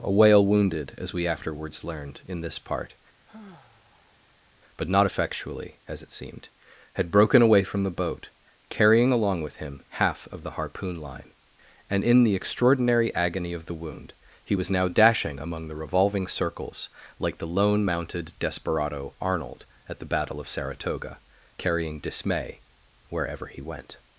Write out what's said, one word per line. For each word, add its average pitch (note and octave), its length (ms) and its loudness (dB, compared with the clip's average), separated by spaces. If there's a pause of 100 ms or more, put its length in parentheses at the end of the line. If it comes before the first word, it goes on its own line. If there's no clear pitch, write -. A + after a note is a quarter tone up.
A G2 80 -2
whale G#2 320 8
wounded G2 540 2
(as - 160 -6
we F2 140 -2
afterwards D#2 560 -6
learned) D2 440 -8
in F2+ 140 -6
this D#2+ 160 -6
part, - 380 -6 (1800)
but - 100 -4
not G2 180 4
effectually, - 840 -4
as D#2 120 -8
it - 120 -14
seemed, - 360 -12 (440)
had F2 180 -2
broken G#2+ 320 6
away G#2+ 220 6
from G2+ 180 -2
the G2 80 0
boat, F2 400 -4 (380)
carrying A2+ 420 4
along G2+ 320 0
with D2 140 -8
him C#2+ 320 -10
half - 420 -2
of D#2+ 140 -12
the D#2+ 80 -6
harpoon E2+ 480 -6
line; C#2 320 -12 (560)
and G2 160 0
in B2 180 6
the G#2+ 140 4
extraordinary B2 800 2
agony F2 360 -2
of E2 140 -8
the F2 80 -6
wound, D#2+ 400 -10 (300)
he - 100 0
was F#2 180 0
now F#2 200 2
dashing F#2+ 500 4
among D#2+ 300 -6
the D#2 60 -8
revolving F#2 520 0
circles - 640 -4 (280)
like E2+ 200 -4
the E2+ 100 -8
lone G#2 380 2
mounted E2+ 560 -4
desperado D2+ 800 -2
Arnold, F2+ 460 -4 (200)
at - 120 -10
the - 80 -10
battle D2 340 -2
of - 80 -6
Saratoga, D2 720 -6 (380)
carrying E2 420 -2
dismay F2 640 -2 (460)
wherever D#2 360 -4
he - 160 -14
went. D#2+ 380 -12 (200)